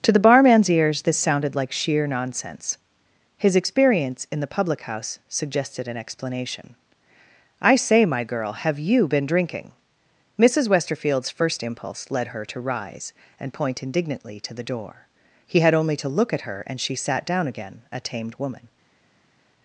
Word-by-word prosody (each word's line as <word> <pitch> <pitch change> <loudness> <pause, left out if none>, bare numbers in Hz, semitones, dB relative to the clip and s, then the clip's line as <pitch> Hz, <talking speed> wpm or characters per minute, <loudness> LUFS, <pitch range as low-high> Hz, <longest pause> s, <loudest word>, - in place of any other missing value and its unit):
To 225 - +6
the 210 - +6
barman's 230 -1 +9
ears, 155 -3 +2
this 165 0 +2
sounded 145 -3 +1
like 135 -2 -3
sheer 150 -2 0
nonsense. 125 -2 -5 0.6
His 200 -2 +3
experience 185 - +2
in 150 - -4
the 145 - -4
public 170 -5 -2
house 110 +1 -7
suggested 140 -4 -4
an 120 - -7
explanation. 125 +2 -8 0.9
"I 260 - +7
say, 230 -3 +5
my 120 -10 -1
girl, 115 -3 -5
have 155 +4 -3
you 215 +6 +3
been 140 -1 0
drinking?" 175 +2 -2 0.7
Missus 250 +3 +5
Westerfield's 150 -8 0
first 165 +2 -1
impulse 115 0 -9
led 125 -3 -3
her 110 -2 -9
to 125 - -10
rise 120 -7 -7 0.3
and 135 -2 -9
point 135 -3 -4
indignantly 130 -7 -5
to 115 - -9
the 120 - -9
door. 115 -5 -9 0.4
He 175 - +3
had 160 -1 +6
only 160 -1 +1
to 145 -2 -5
look 220 - 0
at 150 - -4
her 100 0 -8
and 130 -2 -8
she 135 - -2
sat - - -2
down 180 -2 -1
again 115 -2 -11
a 125 - -7
tamed 115 -2 -7
woman. 125 -4 -9
145 Hz, 170 wpm, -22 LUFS, 125-170 Hz, 0.9 s, barman's